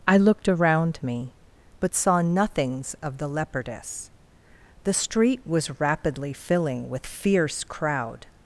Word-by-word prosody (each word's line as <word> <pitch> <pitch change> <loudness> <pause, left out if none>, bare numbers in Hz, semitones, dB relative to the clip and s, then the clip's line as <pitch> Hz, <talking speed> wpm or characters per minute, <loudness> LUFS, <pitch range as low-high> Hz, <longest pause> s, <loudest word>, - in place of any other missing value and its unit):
I 185 +1 +9
looked 205 0 +5
around 165 -3 +3
me, 125 0 -6 0.5
but 185 -1 -1
saw 180 -2 +5
nothings 165 -8 0
of 150 -4 -7
the 150 - -5
leopardess. 145 -3 -6 0.7
The 195 - +1
street 230 +6 +3
was 160 -4 -2
rapidly 145 -2 -1
filling 150 -6 -1
with 130 +1 -7
fierce 185 -8 +1
crowd. 140 -7 -4
155 Hz, 130 wpm, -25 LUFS, 135-180 Hz, 0.7 s, I